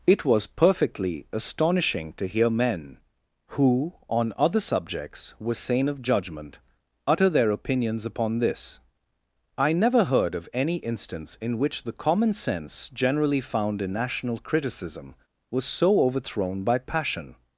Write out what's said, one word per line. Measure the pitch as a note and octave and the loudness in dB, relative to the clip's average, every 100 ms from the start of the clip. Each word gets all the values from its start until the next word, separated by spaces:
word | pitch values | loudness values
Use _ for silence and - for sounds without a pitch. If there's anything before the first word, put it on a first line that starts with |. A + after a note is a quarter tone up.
| - | 6
It | G3 | 4
was | C#3+ A2 - | 6 2 2
perfectly | - F3 F#3 D3+ - F#2 D#2 - | 4 4 4 -2 0 -4 -4 -6
astonishing | G#2+ - - D#3+ F#3 - - D#2+ | -4 -4 0 0 2 0 -4 -8
to | - | -6
hear | F#2+ G#2+ A#2 | -4 2 2
men, | A2+ B2 F#2 C#2+ C2 _ _ _ _ _ | 2 0 -2 -8 -18 _ _ _ _ _
who, | - C3+ B2 D#3+ - - | 2 4 4 -2 -8 -4
on | A2+ A2+ | 0 0
other | - D#3 G#3 | 2 2 2
subjects, | - G2 E2 D#2+ D2 - - - | 0 -2 -2 -8 -8 -12 -16 -8
were | A2+ | -4
sane | A2+ - B2 C#3 | -4 0 0 0
of | C#3 | -2
judgment, | B2 A2 F#2 D2+ D2+ - _ _ _ _ | 0 0 0 -10 -12 -18 _ _ _ _
utter | - D#3+ F#3+ | -2 2 4
their | D3+ A2+ | 4 4
opinions | G#2 - C3 A#2 A2 | 0 0 0 0 -2
upon | A2 - A2+ A2+ | -6 -2 -2 2
this. | A#2 - - - _ _ _ _ _ _ _ - | 0 0 -8 -10 _ _ _ _ _ _ _ -2
I | C#3+ | 0
never | E3 A3+ A#3+ | 4 4 4
heard | D#3 B2+ F2+ | 4 4 2
of | E2+ F2 | -2 -4
any | B2 D3 F3 | -2 -2 -2
instance | A#2 A#2 - E2+ D#2 - | -4 -6 -6 -8 -10 -8
in | A#2 A2+ | -4 -2
which | D3 - | -2 -2
the | A#2 | -8
common | - D3+ F#3 A3+ | -2 0 2 2
sense | G3+ - F2 D2+ - - | 0 -2 -4 -6 -10 -10
generally | A#2+ B2+ D3 D3+ C#3+ | -2 0 2 2 0
found | C3 A#2 G#2 G2+ | 0 -2 0 -2
in | F#2+ | -2
national | G2+ B2 - B2 A#2 | -2 -4 -4 -4 -6
criticism | - D#3+ C#3 - E2+ D#2 C#2 - _ _ _ | -2 -2 -2 -6 -8 -10 -16 -20 _ _ _
was | B2 | -4
so | B2+ - F3+ G3+ | -4 0 2 4
overthrown | B2+ C3 - - F#2 F#2+ | 2 0 -4 -4 -2 -2
by | G2+ B2+ | 0 0
passion. | - D#3+ D3 F2 C#2 - _ | 0 -4 -4 -6 -10 -18 _